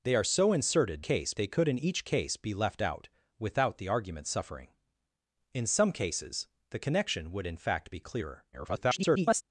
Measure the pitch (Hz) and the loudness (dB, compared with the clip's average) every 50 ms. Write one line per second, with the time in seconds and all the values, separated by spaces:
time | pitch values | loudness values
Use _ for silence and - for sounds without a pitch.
0 | _ 123 127 113 101 - - - 190 214 202 151 123 - - 170 131 95 78 76 | _ 4 2 4 4 4 4 4 6 6 4 4 2 4 4 4 4 2 0 -6
1 | - - 147 95 71 - - - 104 101 - 165 165 151 127 120 143 180 180 - | -2 0 0 0 0 -2 -2 -2 -4 0 2 2 2 2 2 0 0 -2 -2 -2
2 | - - 156 127 80 69 - - - 110 101 95 107 98 - - 104 87 73 - | -4 0 -2 0 0 -2 -6 -6 -4 -6 -2 0 0 0 0 0 -2 -2 -2 -4
3 | - - _ _ _ _ _ _ 113 101 - 135 135 123 - - 98 90 104 120 | -12 -20 _ _ _ _ _ _ -6 -2 2 2 2 2 0 -4 -2 0 0 0
4 | 104 92 82 76 71 - - 104 85 - 76 65 65 - _ _ _ _ _ _ | 0 -4 -10 -8 -8 -4 -4 -4 -4 -6 -12 -14 -14 -18 _ _ _ _ _ _
5 | _ _ _ _ _ _ _ _ _ _ _ 131 117 113 - - 214 202 - - | _ _ _ _ _ _ _ _ _ _ _ -4 -2 0 4 4 4 4 2 -2
6 | 107 85 - - - - - - - _ _ _ _ _ - 107 - - 151 190 | -4 -2 -2 -6 -8 -8 -8 -10 -10 _ _ _ _ _ -10 -6 -2 0 0 0
7 | 202 - - 92 80 80 90 101 92 87 85 - - 113 95 76 - - - 87 | 0 0 -4 -4 -4 -6 -6 -6 -4 -4 -6 -4 -2 -2 -2 -2 -4 -8 -14 -12
8 | _ - - 123 90 76 65 - _ _ - - - - - - - 127 120 - | _ -6 -6 -6 -6 -6 -10 -14 _ _ -14 -14 -6 -6 -6 0 2 0 2 2
9 | 190 175 151 196 170 - - - - _ | 4 2 4 4 4 2 2 0 0 _